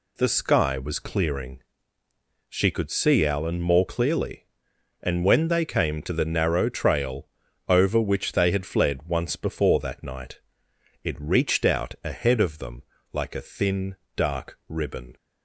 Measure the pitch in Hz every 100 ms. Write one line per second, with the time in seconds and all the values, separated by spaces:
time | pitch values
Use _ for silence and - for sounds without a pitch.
0 | _ - 127 - - 139 71 67 69 73
1 | - 101 82 69 65 67 _ _ _ _
2 | _ _ _ _ _ - 101 - 73 -
3 | 151 131 73 73 80 87 87 87 95 -
4 | 127 160 67 - _ _ _ _ _ _
5 | - 87 90 123 160 170 160 117 80 78
6 | - 82 78 82 80 85 117 - 107 76
7 | 67 65 - _ _ _ - 90 95 113
8 | 104 101 - - 90 95 92 113 76 69
9 | 78 85 82 - 104 - 98 78 67 -
10 | 69 65 65 - _ _ _ _ _ _
11 | 85 69 73 101 143 - 98 67 57 -
12 | 78 - 117 123 90 73 62 62 - _
13 | _ 73 71 67 - - 101 98 95 95
14 | _ - 78 69 - - _ 80 73 65
15 | 62 - _ _